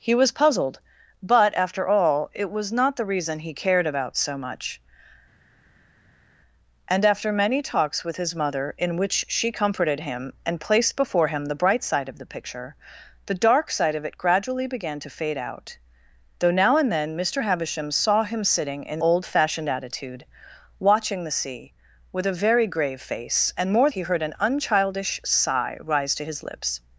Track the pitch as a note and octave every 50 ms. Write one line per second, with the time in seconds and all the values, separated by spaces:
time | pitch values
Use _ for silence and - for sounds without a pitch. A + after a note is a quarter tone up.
0 | - - A#3 A#3+ C4 A#3+ - - D4 D#4 B3+ G3 C#3+ C3+ C#3 - _ _ _ _
1 | _ _ _ _ - F3+ A#3+ A#3+ G#3 G#3 - - F#3 F3+ - F#3+ - - G#3 G#3
2 | F3+ D#3+ C#3+ D3 D3+ - _ - G#3 E3+ G3 G#3+ G#3 G3 A3 B3 B3+ C#4 C4+ C4
3 | A3 G3 G3 F#3 E3 E3 D#3 D#3 D#3 E3 C#3+ - - F#3+ F#3 F3+ E3+ D#3+ C#3 C#3+
4 | C3 A#2+ - - - - C#3+ C#3 C3 B2+ - - - - - - _ _ - _
5 | - - - - _ _ _ _ _ _ _ _ _ _ _ _ _ _ _ _
6 | _ _ _ _ _ _ _ _ _ _ _ _ _ _ _ _ _ - F#3 G3
7 | G3+ G#3 G3+ - - G#3+ G#3 G#3 G3+ G#3+ B3+ C#4+ C#4 - - G3 D#3 D3+ - -
8 | - E3+ D#3+ - F3+ E3 F3 E3 D3+ C#3+ C#3 C3+ C#3 C#3+ - - F3 F3 D#3+ -
9 | - G3+ - - - - - - - A#3 A3+ - G#3 G3+ G3 - F3 D#3 C#3+ C#3
10 | E3+ D3 B2 B2 B2+ C3+ - - - - F3 E3 - - - A3+ A#3 - - -
11 | C4+ - - F3+ D#3+ D3 D#3 C#3+ D3 C#3+ D3 C#3+ F3+ F#3 G#3+ B3+ - - D#3+ C#3+
12 | C3+ C3+ B2 - C3 _ - C#3+ - - - B2 B2 C3 - _ - - - -
13 | - - - - _ - G3 F3+ - A3 A#3+ D4 D#4+ - - - F3+ D#3 D3+ D3+
14 | D3 - - - - F3+ F3 G3 G3+ C4 B3+ B3+ C4 B3+ B3+ A3+ F3+ D#3+ D3 D3
15 | - C#3+ - - D#3+ D3+ D3+ C#3 B2 A#2+ A2 - _ - - _ _ _ _ _
16 | _ - _ - _ _ _ _ F3 F3 F3 F#3 F#3+ A3 C#4 D#4 D4 A#3+ F3+ D#3
17 | D3+ D#3 D#3+ E3 F#3 - - C#4 A3+ G#3+ F#3 E3+ E3 D#3 - D#3+ D3+ D3+ C#3+ -
18 | - A3 G#3 G#3+ A3 F#3+ A3 A3 G#3 - - F3+ D3+ C#3 C#3 C#3+ - - D3+ D#3+
19 | E3 E3 E3+ F#3 F3+ - - F3 D#3 D3+ - E3 D#3 D3 C3 C3 C3+ A#2+ - -
20 | - B2+ B2+ B2 - _ - - - - - - - _ _ _ F#3 G3 G#3 A3
21 | - - G#3 F#3 E3+ D#3+ - - - C#3 B2+ A#2+ - - _ _ _ _ _ _
22 | - _ - F#3 F3+ G3 F#3 E3+ G3+ G#3+ A#3 A#3+ A3+ G3 - D#3+ D3+ C#3 C3 C3
23 | - - A2 A2+ A#2+ A#2+ - - - - - - F3+ F#3+ G3 A3+ C4 D4+ C4+ F#3+
24 | E3+ D#3+ F3+ D#3+ D#3 D#3 - - G3 A#3 C4+ D4 - - A3+ G3 G3 G3 F#3+ G3
25 | G3 - - - - - - - - D#3 C3+ B2+ A#2+ - - - - D#3 D#3 C#3+
26 | C#3 C3+ - - D3 D#3+ D3+ - - - - - - - - - _ _ _